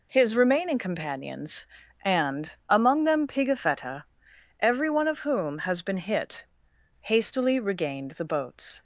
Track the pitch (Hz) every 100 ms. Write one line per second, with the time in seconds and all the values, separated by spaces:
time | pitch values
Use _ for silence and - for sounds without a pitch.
0 | _ 262 233 226 247 285 359 262 185 170
1 | 156 135 139 131 151 - - - - _
2 | 196 180 143 139 151 - - 208 240 294
3 | 311 311 294 269 269 269 165 139 127 135
4 | - _ _ - _ _ 220 247 311 302
5 | 302 302 294 247 156 151 185 180 - 190
6 | 180 190 - - - _ _ _ _ _
7 | - 220 220 262 254 262 202 190 151 135
8 | 135 - 160 151 127 - - -